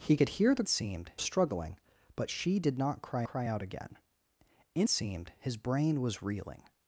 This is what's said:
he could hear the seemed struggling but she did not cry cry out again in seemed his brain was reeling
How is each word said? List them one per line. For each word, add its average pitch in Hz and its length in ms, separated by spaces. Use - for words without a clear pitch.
he 151 160
could 143 140
hear 247 260
the 247 120
seemed 92 500
struggling 90 600
but - 140
she 190 280
did 147 200
not 135 240
cry 120 240
cry 123 240
out 110 160
again - 360
in 196 140
seemed 92 520
his 123 180
brain 139 460
was 117 180
reeling - 480